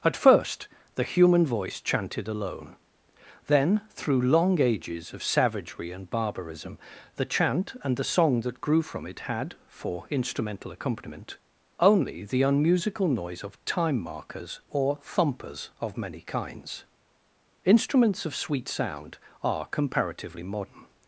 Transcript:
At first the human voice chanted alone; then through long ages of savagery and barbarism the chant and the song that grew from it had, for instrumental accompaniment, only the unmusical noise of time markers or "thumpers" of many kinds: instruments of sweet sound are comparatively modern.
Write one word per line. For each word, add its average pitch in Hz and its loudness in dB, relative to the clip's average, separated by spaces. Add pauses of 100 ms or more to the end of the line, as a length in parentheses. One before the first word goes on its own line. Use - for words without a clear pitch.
At 160 2
first - 4 (280)
the 127 -2
human 175 6
voice 113 -4
chanted 101 -4
alone; 104 -6 (680)
then 147 4
through 127 0
long 170 4
ages 98 0
of - -10
savagery 104 0
and 92 -10
barbarism 95 -4 (380)
the 131 0
chant 151 0
and 127 0
the 131 -4
song 147 4
that 123 -6
grew 156 2
from 80 -8
it 92 -10
had, 123 -4 (120)
for 92 -8
instrumental 107 -4
accompaniment, - -8 (440)
only 143 2
the 127 0
unmusical 165 2
noise 90 -2
of - -12
time 160 0
markers - -10
or 143 0
"thumpers" 127 -2
of 110 -6
many 95 -6
kinds: - -8 (800)
instruments 226 4
of 151 -4
sweet 135 -4
sound 76 -6 (240)
are 90 -2
comparatively 90 -4
modern. 98 -8 (200)